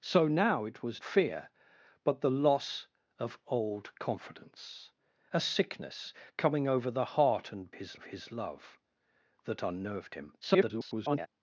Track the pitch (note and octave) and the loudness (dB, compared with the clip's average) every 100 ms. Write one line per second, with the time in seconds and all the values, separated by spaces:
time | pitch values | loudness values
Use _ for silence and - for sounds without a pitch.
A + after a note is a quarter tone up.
0 | - F3+ D#3 D#3 A3 D3 G#2+ - A#2 A2 | 4 4 6 4 4 2 -2 -6 -8 -6
1 | - G3 D3 D#2 - _ _ _ - _ | 2 2 2 -2 -10 _ _ _ -20 _
2 | - C3+ C#3 C3 D3 C#3 - - - _ | -2 2 2 4 4 4 0 -10 -12 _
3 | _ _ A2+ - - B2 G#2+ G#2 - - | _ _ -8 -8 -4 -2 -2 -4 -10 -6
4 | - A2 - - - - - - - _ | -4 -4 -8 -18 -20 -18 -16 -16 -20 _
5 | _ _ _ E3+ - - F#3 - - - | _ _ _ -2 0 0 -2 -4 -12 -12
6 | - - - - D#3 D3 C#3 C3 B2 A#2+ | -14 -16 -16 0 2 2 2 2 0 -2
7 | A#2 - C#3+ G#2+ - G#2 F#2 - F#2+ - | -2 4 4 4 -2 -12 -12 -12 -12 -12
8 | - F#2+ - A#2 F#2+ C#2+ - - _ _ | -14 -14 -10 -8 -8 -8 -18 -20 _ _
9 | _ _ _ _ - G#2+ G2 F2+ G2 G2+ | _ _ _ _ -8 -4 -2 -2 -4 -6
10 | - - D2 _ - F#3+ A2+ A2+ - A2 | -8 -12 -12 _ 4 4 4 -2 -4 -4
11 | B2+ D3 E2 _ | -2 -2 -2 _